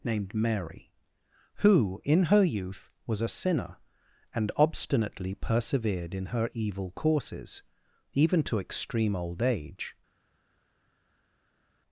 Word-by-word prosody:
named 105 -4 -3
Mary, 110 -7 -3 0.6
who, 120 - +4
in 165 +6 +4
her 205 +4 +6
youth, 100 - -4 0.2
was 110 -2 -1
a 115 - 0
sinner, 170 +2 +2 0.6
and 110 -2 -2
obstinately 110 -10 +1
persevered 110 -6 -1
in 95 -1 -5
her 115 -1 -2
evil 100 -5 -5
courses, 155 - -1 0.5
even 160 +3 +3
to 110 - 0
extreme 105 +1 +1
old 85 +1 -6
age. 120 - -3
110 Hz, 105 wpm, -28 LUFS, 95-140 Hz, 0.6 s, her